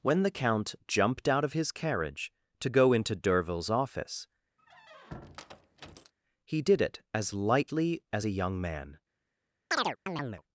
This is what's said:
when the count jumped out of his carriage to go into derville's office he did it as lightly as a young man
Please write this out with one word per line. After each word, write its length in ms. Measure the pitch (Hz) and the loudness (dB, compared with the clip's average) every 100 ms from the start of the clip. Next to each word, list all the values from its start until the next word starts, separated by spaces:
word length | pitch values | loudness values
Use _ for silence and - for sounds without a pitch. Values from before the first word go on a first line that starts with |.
when 200 | 127 170 | 2 2
the 80 | 196 | 2
count 420 | - 123 107 104 - - | 0 2 2 -2 -10 -2
jumped 420 | 110 101 131 - | 2 2 2 0
out 140 | 135 | 2
of 100 | 143 | 0
his 180 | 156 156 | -2 -4
carriage 640 | - 160 107 76 71 - _ _ _ | -4 -2 -2 -4 -6 -14 _ _ _
to 120 | 131 | 0
go 200 | 131 131 | 6 6
into 240 | 117 110 | 6 2
derville's 540 | 98 95 90 85 85 85 | 0 2 2 2 -4 -2
office 580 | 117 135 - - - - _ _ _ _ 932 880 605 - - - - - - _ _ - - - _ _ _ _ | -2 -2 -6 -8 -12 -14 _ _ _ _ -20 -20 -20 -16 -16 -16 -20 -20 -20 _ _ -20 -20 -20 _ _ _ _
he 160 | 156 | -2
did 180 | 147 190 | 2 4
it 220 | 85 - _ | 2 -4 _
as 220 | 110 104 | -4 -4
lightly 680 | 101 101 131 - 156 170 170 _ | -2 2 2 2 -2 -2 -4 _
as 120 | 107 | -4
a 60 | 107 | -2
young 320 | 95 92 95 | -2 -2 -2
man 380 | 87 78 69 71 _ _ _ _ _ _ _ 330 180 - 190 160 135 90 _ | -6 -6 -12 -18 _ _ _ _ _ _ _ -4 -2 -6 -8 -6 -8 -10 _